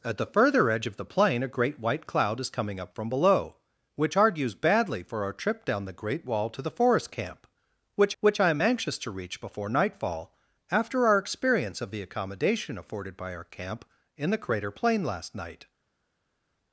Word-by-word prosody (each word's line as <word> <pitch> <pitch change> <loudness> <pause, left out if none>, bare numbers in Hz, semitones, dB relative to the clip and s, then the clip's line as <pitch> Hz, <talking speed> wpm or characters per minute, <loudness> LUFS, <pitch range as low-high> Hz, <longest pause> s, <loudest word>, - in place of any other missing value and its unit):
At - - -4
the - - -1
further 270 - +5
edge 110 +1 -1
of 105 -3 -9
the - - -8
plain 190 -11 +3
a - - -2
great 125 +2 -1
white 140 +8 -2
cloud 105 +4 +1
is 130 - -3
coming 105 -6 -5
up 90 - -11
from 110 - -6
below, 180 +11 +3 0.4
which 155 +5 -1
argues 155 - +4
badly 160 - +2
for 110 +1 -5
our 100 0 -4
trip 220 - -3
down 100 - -2
the 95 - -10
great 115 - -5
wall 110 -3 -1
to 115 +4 -10
the 160 - -4
forest 245 0 +3
camp, - - -9 0.5
which 205 0 +3
which 210 0 +4
I 190 -3 +6
am 160 -1 +1
anxious 225 - +1
to 120 - -6
reach 95 -2 -9
before 105 -1 -8
nightfall 110 - -1 0.4
after 230 +5 +2
our 210 -2 +7
experience 235 - 0
of 120 - -6
the 110 -2 -6
accommodation 100 - -2
afforded 95 -3 -10
by 95 -1 -8
our 85 - -11
camp 95 +6 -10 0.3
in 150 +2 -3
the 220 - +2
crater 105 - -3
plain 225 - +1
last 90 - -6
night. - - -11
130 Hz, 195 wpm, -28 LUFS, -, 0.5 s, our